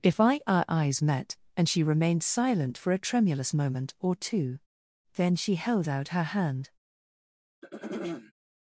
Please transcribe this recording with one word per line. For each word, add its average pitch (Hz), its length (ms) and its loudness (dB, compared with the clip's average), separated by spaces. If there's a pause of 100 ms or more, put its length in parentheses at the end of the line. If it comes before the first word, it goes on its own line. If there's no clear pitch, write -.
If 180 160 4
I 208 280 4
our 185 200 2
eyes 147 360 0
met, 147 340 0 (180)
and 170 140 2
she 165 140 2
remained 160 400 2
silent 208 520 0
for - 160 -2
a 185 60 2
tremulous 185 560 0
moment 135 460 -2
or 185 160 0
two; 139 420 -4 (560)
then 180 220 2
she 190 200 -2
held 180 320 -2
out 139 200 -4
her 175 160 -2
hand. 151 480 -4 (1900)